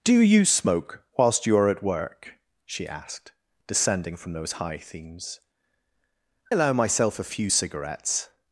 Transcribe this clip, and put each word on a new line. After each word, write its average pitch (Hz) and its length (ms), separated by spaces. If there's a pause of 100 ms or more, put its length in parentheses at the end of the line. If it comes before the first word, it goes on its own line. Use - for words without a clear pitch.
'Do 240 160
you 208 260
smoke - 580 (120)
whilst 120 300
you 110 100
are 101 140
at 98 140
work?' 85 500 (320)
she - 220
asked, - 460 (340)
descending 87 480
from 85 180
those 80 200
high 80 260
themes. 82 600 (1080)
'allow 156 240
myself 113 460
a 98 60
few 104 260
cigarettes.' - 800 (220)